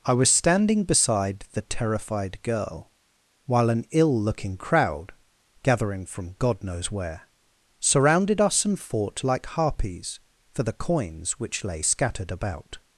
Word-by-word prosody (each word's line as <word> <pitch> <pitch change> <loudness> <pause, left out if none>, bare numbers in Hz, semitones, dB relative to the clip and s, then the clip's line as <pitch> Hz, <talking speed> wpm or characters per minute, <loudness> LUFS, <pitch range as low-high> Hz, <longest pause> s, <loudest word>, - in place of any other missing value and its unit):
I 130 - +2
was 125 +1 +6
standing 205 +8 +4
beside 100 - +3
the 105 - -5
terrified 110 -2 -5
girl, 115 -3 -5 0.6
while 120 -2 +3
an 115 0 -1
ill 160 -6 +4
looking 105 -2 -4
crowd, - - 0 0.5
gathering 100 -4 0
from 90 -1 -11
God 120 -6 -1
knows 90 -1 -6
where, 90 -6 -8 0.5
surrounded 175 +10 +4
us 205 0 +4
and 200 -4 -1
fought 110 +1 -5
like 130 -1 -1
harpies 115 - -4 0.4
for - - -1
the 115 - -4
coins 95 - -3
which - - -6
lay - - -7
scattered - - 0
about. - - -8
115 Hz, 140 wpm, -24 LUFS, 100-150 Hz, 0.6 s, was